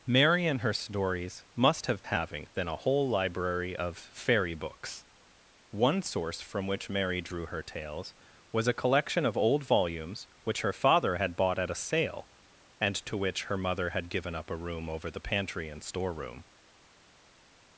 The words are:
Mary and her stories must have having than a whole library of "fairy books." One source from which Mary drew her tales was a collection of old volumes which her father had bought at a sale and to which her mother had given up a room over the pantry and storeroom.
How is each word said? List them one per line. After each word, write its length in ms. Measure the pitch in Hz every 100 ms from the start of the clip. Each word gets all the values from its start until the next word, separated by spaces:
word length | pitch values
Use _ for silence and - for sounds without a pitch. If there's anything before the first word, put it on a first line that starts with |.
| -
Mary 400 | 127 151 175 170
and 140 | 131
her 120 | 110
stories 720 | 104 - 101 95 90 87 - -
must 300 | - 131 160
have 180 | - 104
having 420 | - 92 80 76 76
than 140 | - 87
a 80 | 78
whole 320 | 131 139 139
library 680 | 104 95 90 90 90 90 -
of 220 | 87 85
"fairy 560 | - - - 113 90
books." 520 | 82 80 - - - - - - - - - -
One 320 | 101 120 190
source 360 | - 98 82 -
from 280 | - 104 98
which 200 | 98 -
Mary 320 | 98 95 90
drew 260 | 87 87 82
her 180 | 85
tales 500 | - 82 76 78 - - - - -
was 160 | 113 113
a 120 | -
collection 460 | 127 135 - - 147
of 100 | 101
old 280 | 110 147
volumes 640 | 139 113 87 82 80 - - -
which 180 | - -
her 100 | 104
father 440 | - 135 165 117 87
had 200 | 95 85
bought 220 | 92 92
at 120 | 90
a 40 |
sale 540 | 85 - 160 117 - - - - - - _
and 140 | 101
to 240 | 95 - 104
which 260 | 95 -
her 140 | - 98
mother 320 | 95 92 87
had 180 | 92 87
given 280 | 92 87 82
up 160 | -
a 40 | 85
room 320 | 85 82 80
over 220 | 80 85
the 160 | - -
pantry 420 | 104 98 95 80
and 140 | 76
storeroom. 640 | - 90 92 78 64 60 - - - - - - - - - - - - -